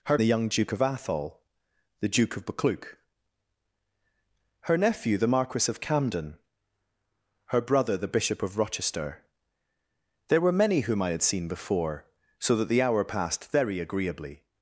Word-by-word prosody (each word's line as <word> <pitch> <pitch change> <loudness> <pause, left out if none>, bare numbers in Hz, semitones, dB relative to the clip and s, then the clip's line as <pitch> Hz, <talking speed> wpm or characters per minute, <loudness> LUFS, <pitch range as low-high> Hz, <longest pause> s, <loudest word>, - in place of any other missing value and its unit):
Her 150 - +4
the 110 - +3
young 115 -1 +2
Duke 110 0 +1
of 130 - +1
Athol; 120 - -3 0.6
the 105 - -1
Duke 115 +2 +2
of - - -11
Buccleuch; - - -3 1.7
her 165 0 +2
nephew 200 - +1
the 115 - +1
Marquis 130 -2 +2
of 115 0 -6
Camden; 105 - -2 1.1
her 120 - +1
brother 130 +1 +1
the - - -5
Bishop - - 0
of 100 +3 -4
Rochester. 110 0 -2 1.0
There 165 - +4
were 180 0 +4
many 195 -5 +3
whom 115 -4 -1
I 90 - 0
had 85 - -1
seen 90 -4 +2
before, 80 -2 -4 0.3
so 120 - +2
that 110 0 -1
the 125 +3 +4
hour 110 -5 +2
passed 85 - -4
very 120 -11 +1
agreeably. 90 +1 -6
115 Hz, 150 wpm, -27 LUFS, 95-130 Hz, 1.7 s, Her